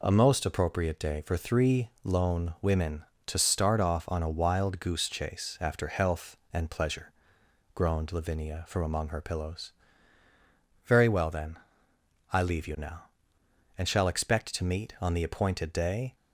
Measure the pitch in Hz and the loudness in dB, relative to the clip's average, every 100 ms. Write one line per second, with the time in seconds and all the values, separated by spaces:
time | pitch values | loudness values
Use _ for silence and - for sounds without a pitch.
0 | 101 101 131 131 95 - 87 - 82 78 | 4 6 6 4 0 0 0 2 -2 -2
1 | 76 76 - 87 - 120 127 127 113 _ | -4 -4 -2 -4 0 4 4 2 -2 _
2 | - 90 90 87 85 - 98 95 80 76 | 0 2 2 2 -2 -2 2 2 2 -4
3 | - _ - - - - 98 110 90 82 | -14 _ -6 -2 0 2 2 4 2 0
4 | - 90 80 78 85 92 98 90 90 82 | 0 -2 0 2 2 2 0 -2 -4 -2
5 | - - 80 - - - 80 - - - | -4 -4 -8 -8 -12 -6 -6 -4 -6 0
6 | 95 85 - - _ 85 80 - 78 - | 0 0 -6 -20 _ -4 -4 -2 -4 -4
7 | - _ _ _ _ _ _ - 85 80 | -12 _ _ _ _ _ _ 0 0 2
8 | 80 85 82 80 78 78 80 92 78 78 | -2 -4 -4 -4 -6 -8 -6 -2 -2 -2
9 | 76 76 - 80 78 80 - _ _ _ | -4 -6 -6 -6 -6 -10 -16 _ _ _
10 | _ _ _ _ _ _ _ _ - 120 | _ _ _ _ _ _ _ _ 4 6
11 | 117 98 80 78 78 80 _ _ _ _ | 6 4 0 -2 -8 -10 _ _ _ _
12 | _ _ _ 95 87 82 73 76 76 85 | _ _ _ 0 2 -2 -4 -8 -8 -10
13 | - _ _ _ _ _ _ - 92 107 | -18 _ _ _ _ _ _ -4 0 2
14 | 92 - - 110 - - 90 92 113 - | 2 0 0 0 -2 -4 -2 -2 -6 -4
15 | 90 87 82 - 98 90 80 - 85 104 | -2 0 -2 0 -2 0 -4 -2 -2 -2
16 | 127 _ _ | -6 _ _